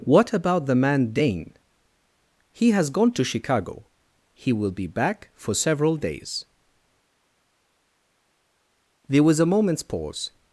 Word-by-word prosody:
"What 225 0 +5
about 180 -5 0
the 135 -2 +1
man 130 -3 +2
Dane?" 110 - -1 1.0
"He 235 0 +3
has 180 -8 +2
gone 225 - +2
to 130 - 0
Chicago. 115 -3 -3 0.5
He 130 - -2
will 105 -3 -2
be 95 0 -7
back 80 - -3
for - - -5
several 155 0 +2
days." 75 - -6 2.6
There 140 +2 +5
was 160 0 +5
a 165 - +5
moment's 185 -3 +1
pause. 75 -2 -7
145 Hz, 125 wpm, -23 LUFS, 115-175 Hz, 2.6 s, What